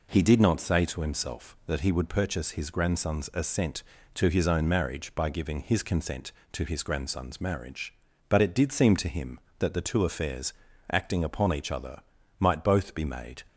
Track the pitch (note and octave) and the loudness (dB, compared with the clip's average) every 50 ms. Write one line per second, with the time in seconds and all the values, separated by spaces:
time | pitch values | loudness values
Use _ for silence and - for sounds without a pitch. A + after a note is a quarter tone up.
0 | _ - - G2+ F2 A2+ A#2+ A2+ G#2+ F#2 D#2+ D2 - - F2+ E2+ F2 - - F2 | _ 2 2 4 8 8 8 8 8 4 4 2 0 0 2 2 2 0 -2 -4
1 | D#2+ D#2 D2 - - C#2+ A#1 - - - - - _ - D#2+ D#2 D#2 G2 F2 E2+ | -4 -4 -4 -4 -6 -8 -8 -10 -14 -20 -20 -16 _ -4 -4 0 2 2 2 2
2 | E2+ - - G#2 G2+ - - E2 D#2 - - - D2+ D2 - F2+ E2+ F2 F2 E2 | 0 0 0 -2 -2 0 -2 -6 -6 -6 -6 -8 -8 -6 -2 0 0 0 0 0
3 | - D#2+ D#2 D2+ D2 - - F2 E2 - - - F2+ D2+ - - - - - - | -2 -4 -6 -6 -8 -6 -6 -6 -6 -4 -2 -2 -2 -2 -4 -8 -14 -14 -20 -20
4 | - _ - - F#2+ F2 D#2+ F#2+ D#2+ E2+ E2+ D#2+ D#2 D#2+ F2 F#2 D#2 B1+ C2 C#2+ | -20 _ -4 2 2 4 4 4 2 4 2 2 2 2 2 2 0 -2 -6 -10
5 | - - _ - D#2+ D#2 C#2+ D#2 D2+ - D2+ D2 - - A#2 G2+ - - F#2+ D#2+ | -12 -8 _ -4 -4 -2 -2 -6 -6 -6 -6 -8 -2 -2 -2 -2 0 -2 -2 -2
6 | - - C#2 B1+ - - - _ _ _ - - D#2+ D2+ D#2 C#2+ - - D#2 C#2 | -2 -4 -8 -8 -10 -16 -18 _ _ _ -6 -6 -4 -4 -4 -6 -4 -4 -4 -4
7 | C2+ C#2+ - C2+ B1+ B1+ B1+ - - F#2 E2+ B1+ A#1+ B1+ C2+ - - - _ _ | -4 -6 -8 -10 -10 -12 -10 -8 -6 -6 -6 -6 -8 -14 -12 -12 -12 -12 _ _
8 | _ _ _ _ _ _ G2+ G#2 G#2+ F#2 F2 - C#3 C#3 - - C#3 A2+ G2 - | _ _ _ _ _ _ 4 4 4 4 4 2 2 2 4 4 6 6 6 6
9 | - E2 C#2 E2 C2 B1+ B1 - _ _ _ _ G2 E2+ E2 F2+ E2+ - - A2+ | 2 -4 -4 -6 -8 -8 -12 -14 _ _ _ _ -2 0 0 -2 -4 0 0 2
10 | F#2+ E2 - - E2 D2 C2 B1+ C2 - - _ - - - _ _ - - F#2 | 2 0 0 -2 -4 -4 -4 -6 -8 -10 -10 _ -20 -20 -20 _ _ -4 -4 -4
11 | - - G2+ F2 E2 D#2 - - G#2 F#2 D#2+ C#2+ - - D2 C2 C2 B1+ C2+ - | -2 -2 -2 -2 -2 -2 -2 0 0 0 0 -2 -4 -6 -8 -8 -8 -12 -16 -16
12 | _ _ _ _ _ _ _ _ F#2+ F2+ E2 D#2 - G2+ G2 G2+ F#2 - - D2+ | _ _ _ _ _ _ _ _ 2 2 2 2 2 4 4 4 2 -2 -6 -6
13 | D#2 C#2+ B1 B1 A#1 A#1+ B1+ - - _ _ | -4 -4 -6 -8 -12 -14 -16 -16 -18 _ _